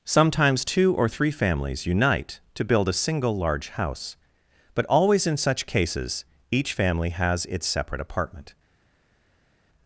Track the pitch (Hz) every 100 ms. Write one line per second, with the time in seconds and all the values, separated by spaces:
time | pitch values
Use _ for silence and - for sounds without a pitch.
0 | - 147 160 156 143 131 - - 185 -
1 | 113 - 147 147 98 76 69 65 - 90
2 | 135 80 - - _ - 107 113 95 92
3 | - 156 123 104 82 73 - - 85 64
4 | - - _ _ _ _ _ - 120 143
5 | 196 202 175 147 143 131 - 113 87 -
6 | 62 - - _ _ 123 143 - 92 82
7 | 85 87 90 90 - 90 - - - 69
8 | 71 - 80 76 - _ _ _ _ _
9 | _ _ _ _ _ _ _ _